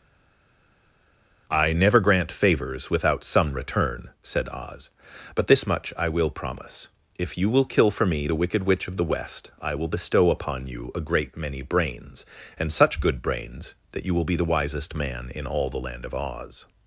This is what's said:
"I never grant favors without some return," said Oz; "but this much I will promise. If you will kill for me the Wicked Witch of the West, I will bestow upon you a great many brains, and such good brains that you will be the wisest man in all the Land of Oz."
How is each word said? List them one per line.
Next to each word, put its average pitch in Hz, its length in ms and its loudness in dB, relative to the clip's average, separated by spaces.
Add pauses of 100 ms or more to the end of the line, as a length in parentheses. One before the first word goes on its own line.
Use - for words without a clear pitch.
(1500)
"I 78 200 2
never 98 300 6
grant 92 280 4
favors 65 640 0
without 78 320 2
some 78 300 2
return," 64 560 -2 (120)
said - 280 -4
Oz; - 400 -10 (460)
"but 101 100 2
this 135 220 6
much - 280 -2
I 85 140 -2
will 80 220 2
promise. - 560 -10 (320)
If 87 180 -2
you 101 140 2
will 131 140 4
kill - 260 4
for - 120 0
me 76 240 0
the 78 100 0
Wicked 90 280 0
Witch 95 240 2
of 92 80 -8
the 90 80 0
West, - 480 -4 (100)
I 76 140 -4
will 80 140 -2
bestow 87 420 2
upon 67 360 -4
you 60 280 -8
a 87 60 -4
great 78 340 -2
many 69 260 -6
brains, 69 640 -4 (320)
and 80 140 -2
such - 300 4
good 69 200 2
brains 60 540 -6 (160)
that - 140 -8
you 90 100 0
will 85 80 2
be 82 140 0
the 85 100 2
wisest 76 480 -2
man 64 360 -6
in 71 140 -8
all 69 240 0
the 64 140 -4
Land 62 220 -8
of 62 100 -6
Oz." 58 520 -8 (200)